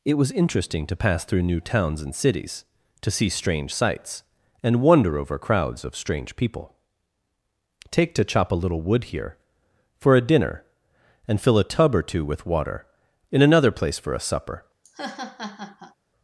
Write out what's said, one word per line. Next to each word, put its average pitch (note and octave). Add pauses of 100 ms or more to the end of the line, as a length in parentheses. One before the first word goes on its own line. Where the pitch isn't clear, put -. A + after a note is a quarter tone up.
It D3
was C#3+
interesting G#2
to F#2
pass F2
through F#2
new F2
towns D#2
and C#2
cities, - (360)
to G#2+
see G#2
strange D2+
sights, - (400)
and A#2+
wonder B2+
over C#2+
crowds D2
of C2+
strange -
people; - (1160)
take E3+
to A2
chop -
a F#2
little E2+
wood G#2
here, - (600)
for C3+
a B2
dinner, A#2 (640)
and G#2+
fill A2+
a F#2+
tub D3+
or E2
two E2
with D2
water, D2+ (440)
in C3+
another D3
place D2+
for C#2
a A#1+
supper. - (1600)